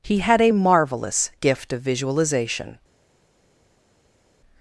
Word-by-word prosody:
He 210 -2 -1
had 230 +4 +3
a 230 0 +5
marvelous 180 - +1
gift 135 -2 -1
of 125 - -5
visualization. 135 -1 -3
150 Hz, 90 wpm, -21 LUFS, 130-195 Hz, -, a